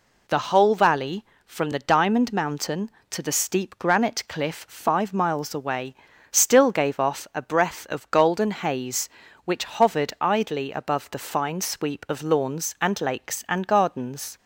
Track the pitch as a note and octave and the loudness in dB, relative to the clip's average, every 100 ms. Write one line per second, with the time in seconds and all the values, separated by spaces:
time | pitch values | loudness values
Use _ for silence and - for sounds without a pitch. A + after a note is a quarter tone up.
0 | _ _ _ D3+ - F#3+ G#3 G#3 F#3+ D3 | _ _ _ -4 2 4 4 6 4 4
1 | C3+ F#3+ _ _ _ - D#3 C#3+ - D#3 | -2 -8 _ _ _ -4 -2 -2 2 4
2 | F#3 A3+ A#3+ G3+ D3 D3 - D#3 G#3+ _ | 4 2 2 0 -2 -4 -4 -4 -6 _
3 | _ - D3+ - - F#3+ F#3 - F3 F#3 | _ -8 -4 -4 0 -2 -4 -4 0 2
4 | A3 - - D#3+ D3 - - - - E3 | 2 -4 -10 -6 -6 -6 -18 -4 0 0
5 | G#3 F#3+ F3 D#3 D3 D3+ C3+ B2+ C3 - | -2 -2 -2 -2 -6 -8 -6 -6 -8 -14
6 | _ _ _ - - B3+ C4+ E3 C#3+ C#3 | _ _ _ 0 6 6 6 2 0 2
7 | C3+ - - D3+ C#3 D#3+ F3 - - D3+ | -2 -2 -10 -10 0 2 2 -2 -10 -10
8 | - D#3+ D#3+ E3+ G#3+ G3 E3+ C3 B2+ B2 | 0 4 4 4 -2 -2 -4 -4 -4 -6
9 | - - - - - F3+ - - A3+ D#3 | -8 -12 -20 -12 -6 -4 -4 4 4 4
10 | C#3+ - F3 G#3+ G#3+ D3 C#3 C3+ - C#3+ | -4 -2 0 0 -2 -4 -6 -8 -2 -4
11 | - C#3+ - D3+ C#3+ D#3 - - D3+ C#3+ | -4 -12 -4 -4 -2 -4 -6 -4 -4 -6
12 | - D3 D#3 D#3 C3 D3+ - - F3 G3+ | -8 -6 2 2 2 -4 -8 -2 -2 0
13 | C#3+ B2+ - - - F3+ F#3+ G#3 F#3 - | -4 -4 -8 -10 -4 -4 2 2 2 -2
14 | B2 C#3 - - | -8 -10 -14 -14